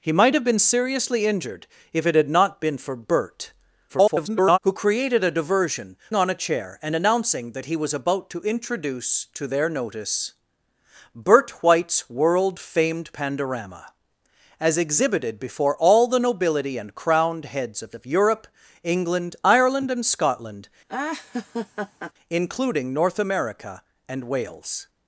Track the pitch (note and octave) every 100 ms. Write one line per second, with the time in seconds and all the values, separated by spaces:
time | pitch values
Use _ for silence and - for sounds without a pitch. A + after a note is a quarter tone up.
0 | - D#3+ A#3+ D4+ A#3+ A3 - A#3+ B3+ C4+
1 | - A#3+ G#3 G3+ B2+ F2+ - _ _ E3
2 | E3 D#3 C#3+ E3 G3 - D#3 C#3 - B2
3 | A2 E3 F#2+ - - _ _ _ _ -
4 | - F3 D3+ G#3+ F#3+ F#3 G3 F#3+ G#3 A3
5 | C4+ A#3+ F3+ D#3 D3+ F#3+ E3+ - G2 F#2
6 | _ G#3+ F3+ F#3 - C#3 F#2+ - D#3 D#3+
7 | G3 A#3 G#3+ C#3+ A#2+ B2 C3 D#3+ D3+ C#3+
8 | D3 F#3+ - E3+ G#3 A#3 - A#3+ C#3+ B2+
9 | - - - - C#3 C3+ D#3+ D3+ A#2 A2
10 | G2+ - - _ _ _ _ _ _ -
11 | - A#2 A2+ A#3+ C4+ - E3+ E3+ E3+ -
12 | - A#2+ D#3+ F3+ F#3+ F3 - E3+ E3 E3
13 | E3 - C#3 C#3 C3+ B2 G2 F2 - _
14 | _ _ _ _ _ _ D#3+ D#3 D#3+ -
15 | C4 F#3+ A#2+ G#2+ B2+ - C#3+ C#3+ E3 A3
16 | A#3+ B3 B3 G3 F3 D3+ C#3 B2 G#2+ -
17 | E3 D#3+ E3 E3 C#3 C#3 A#2+ G#2+ G#2+ A2+
18 | B2 E3 G#3 A3 - _ _ _ E3+ F3+
19 | E3+ F3+ F3 - F#3 B3 B3+ C4+ C4 B3
20 | A3+ - D3+ G#2 A2+ G2+ - _ _ A#3+
21 | D4 - - B3 - A#3 G#3+ - G3+ _
22 | E3 _ _ E3+ F3 - C4 D#3 B2+ C#3
23 | F3 F#3+ G3 F#3+ B2 G#2 G#2 F#2 _ _
24 | - C3 A#2+ C3 G2+ D#2+ - - - _